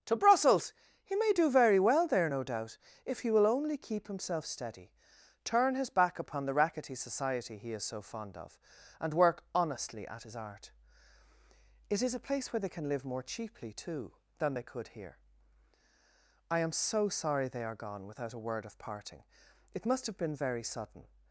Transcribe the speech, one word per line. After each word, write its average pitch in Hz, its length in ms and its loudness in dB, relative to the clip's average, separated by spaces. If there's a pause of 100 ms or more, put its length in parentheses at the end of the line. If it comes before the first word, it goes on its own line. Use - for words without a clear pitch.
"To 233 100 2
Brussels. 311 580 6 (300)
He - 120 -6
may 440 180 2
do 330 180 4
very 233 280 8
well 269 280 4
there, 180 220 2
no 135 160 -2
doubt, 113 340 -6 (280)
if - 160 -4
he 233 100 0
will 214 160 8
only 294 300 0
keep - 300 -6
himself 185 380 -4
steady 107 480 -10 (520)
turn 254 300 2
his 262 140 -2
back 180 300 2
upon 143 260 -6
the 135 80 -2
rackety 147 420 2
society 123 600 -4
he 113 140 -8
is 107 120 -6
so 110 180 -8
fond 101 360 -12
of - 220 -16 (400)
and 156 140 -4
work 170 320 4 (100)
honestly 143 520 -2
at 113 140 -12
his 110 140 -16
art. 107 380 -12 (1160)
It 202 140 0
is 247 100 0
a 247 60 -4
place 277 340 -4
where 233 60 -2
they 190 100 -4
can 156 180 -6
live 139 160 -2
more 127 200 -4
cheaply, 165 500 -10
too, 147 400 -8 (240)
than 147 160 0
they 127 120 -4
could - 260 -8
here." 98 300 -14 (1300)
"I 170 80 2
am 165 140 0
so 214 340 0
sorry 143 400 -2
they 123 160 -6
are 113 120 -6
gone 101 320 -10
without 110 260 -8
a 117 100 -10
word 110 220 -4
of 104 120 -16
parting. 104 460 -12 (500)
It - 120 -10
must 247 200 -2
have 214 120 -8
been 156 180 -4
very 127 280 -2
sudden." - 440 -10 (240)